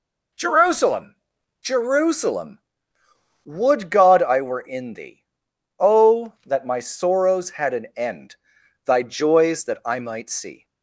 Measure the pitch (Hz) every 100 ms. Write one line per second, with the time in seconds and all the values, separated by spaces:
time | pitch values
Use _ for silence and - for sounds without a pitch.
0 | _ _ _ - 349 320 359 - 214 107
1 | - _ _ _ _ _ - 254 240 277
2 | 330 311 185 98 80 - _ _ _ _
3 | _ _ _ _ - 156 247 285 180 202
4 | 185 180 151 131 131 127 - 127 123 92
5 | 67 55 _ _ _ _ _ _ 190 220
6 | 220 233 233 _ - 135 127 123 120 -
7 | 180 185 185 185 180 - 143 123 110 -
8 | 120 82 98 - _ _ _ _ - 127
9 | 120 - 151 160 165 160 - 107 117 127
10 | 120 113 113 - 95 62 _ _